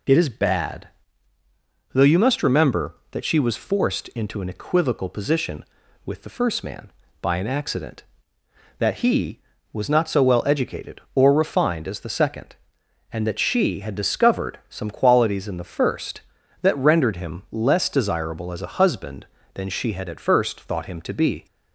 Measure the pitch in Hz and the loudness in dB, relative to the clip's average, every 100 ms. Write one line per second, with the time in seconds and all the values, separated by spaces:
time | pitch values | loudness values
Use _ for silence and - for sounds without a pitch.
0 | - 135 156 110 98 92 78 - - _ | 6 4 4 0 0 0 -2 -8 -16 _
1 | _ _ _ _ _ _ _ _ _ 131 | _ _ _ _ _ _ _ _ _ 4
2 | 139 170 240 - 147 135 156 92 73 - | 6 6 4 2 2 4 2 0 -4 -10
3 | _ - - 160 120 110 - 202 120 - | _ -8 0 0 0 -2 -4 -2 0 -2
4 | - 120 110 104 90 - - 180 147 113 | -8 -8 -6 -4 -6 -8 -2 0 0 -2
5 | 92 - 104 160 - 76 - _ _ _ | -6 -6 -2 -2 -2 -10 -14 _ _ _
6 | - 98 - - 240 - 76 52 - _ | -10 -10 -12 -4 -2 -2 -8 -10 -16 _
7 | _ _ 92 87 104 139 139 90 69 - | _ _ -2 -2 -2 -4 -4 -6 -8 -14
8 | _ _ _ _ _ _ _ _ 110 98 | _ _ _ _ _ _ _ _ 0 2
9 | 247 151 82 110 _ _ _ 107 107 151 | 0 2 -2 -8 _ _ _ -6 0 0
10 | 165 151 131 120 - 147 123 87 - - | 2 2 4 4 2 0 -2 -6 -10 -16
11 | _ - 135 143 151 - 135 82 82 104 | _ 4 6 6 2 0 0 -2 -6 -8
12 | 113 - 147 - - - _ _ _ _ | -10 -2 -2 -2 -18 -20 _ _ _ _
13 | _ 113 110 104 - 240 147 90 101 104 | _ -2 -2 -2 -2 0 0 -2 -6 -6
14 | 101 - 233 180 65 - _ - 107 - | -6 2 2 2 -6 -10 _ -8 -8 2
15 | 127 123 113 98 98 90 - - 240 - | 4 6 4 0 -4 -8 -8 -2 -2 -2
16 | - - _ _ _ _ 185 160 135 165 | -12 -14 _ _ _ _ 0 4 4 4
17 | 127 90 87 85 - 113 117 175 - 143 | 2 -2 -8 -10 -10 -2 0 0 0 -2
18 | 101 82 80 80 87 87 92 - 190 123 | 0 -2 -4 -6 -8 -8 -10 2 2 2
19 | 73 67 - _ _ - 95 - 120 92 | -10 -12 -16 _ _ -8 -6 -4 -4 -4
20 | 90 82 - 160 107 - - 85 - 85 | -8 -6 0 0 0 -8 -6 -6 -4 -10
21 | - 113 156 80 _ _ _ | -8 -2 -2 -2 _ _ _